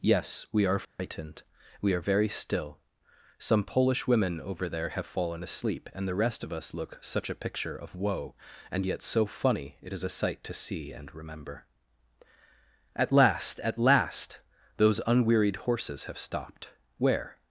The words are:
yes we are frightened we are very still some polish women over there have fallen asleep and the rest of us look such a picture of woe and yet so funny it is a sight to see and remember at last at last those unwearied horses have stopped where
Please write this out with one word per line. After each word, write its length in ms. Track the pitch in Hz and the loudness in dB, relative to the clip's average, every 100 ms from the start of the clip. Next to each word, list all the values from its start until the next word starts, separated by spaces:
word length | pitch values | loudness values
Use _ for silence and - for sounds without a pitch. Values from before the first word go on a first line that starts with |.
yes 460 | 101 98 - - - | 4 2 2 -2 0
we 140 | 107 | 0
are 140 | 92 98 | 2 0
frightened 640 | - - 92 - 80 - _ _ - - | -4 -8 -8 -6 -8 -12 _ _ -20 -4
we 140 | 101 | 0
are 80 | 90 | 0
very 260 | 92 98 107 | 2 2 2
still 520 | - - 95 76 - _ _ _ _ _ _ | 0 0 -2 -4 -12 _ _ _ _ _ _
some 260 | - 107 | 4 4
polish 440 | 98 131 127 131 - | 2 2 2 0 2
women 340 | 117 92 85 | 2 2 -2
over 260 | 71 90 87 | -6 -4 -4
there 220 | 82 82 | -2 -2
have 160 | - | -4
fallen 380 | - - 87 85 | -4 -2 -2 -2
asleep 480 | 85 - 113 90 - | -2 0 0 -2 -6
and 140 | 95 98 | -6 -2
the 80 | |
rest 280 | 92 117 - | 0 0 0
of 80 | 87 | -4
us 220 | 82 - | -4 -4
look 240 | 85 80 - | -4 -8 -4
such 280 | - 104 - | -2 0 -2
a 60 | |
picture 400 | 92 92 - 82 | -6 -6 -6 -6
of 200 | 78 - | -8 -10
woe 400 | 90 101 87 69 - - - - | -4 -2 -2 -6 -12 -20 -20 -6
and 120 | 95 | -4
yet 200 | 92 87 | -2 0
so 240 | - 113 107 | 2 2 0
funny 500 | - 131 101 71 - | 0 0 0 -4 -12
it 120 | - | -10
is 100 | 90 | -6
a 60 | 92 | 0
sight 340 | - 95 - | 0 0 -4
to 80 | - | -4
see 380 | - - 90 73 | 0 0 -2 -6
and 220 | 71 73 | -10 -12
remember 520 | 78 80 78 71 71 _ _ _ _ _ _ - _ _ _ _ _ _ | -12 -12 -10 -10 -12 _ _ _ _ _ _ -20 _ _ _ _ _ _
at 160 | - 127 | -2 4
last 480 | 135 120 87 - - | 6 6 4 0 0
at 200 | 113 110 | -2 2
last 600 | 123 139 82 - - - _ _ _ - | 4 4 2 -2 -2 -8 _ _ _ 4
those 240 | 107 104 | 4 4
unwearied 520 | - 123 113 113 104 95 - | 2 2 4 4 4 0 -2
horses 380 | 120 - 71 | -2 -2 -4
have 120 | - 78 | -6 -2
stopped 520 | - 80 65 - - _ _ _ | -2 -2 -6 -14 -18 _ _ _
where 400 | 131 92 - - _ | 0 0 -4 -16 _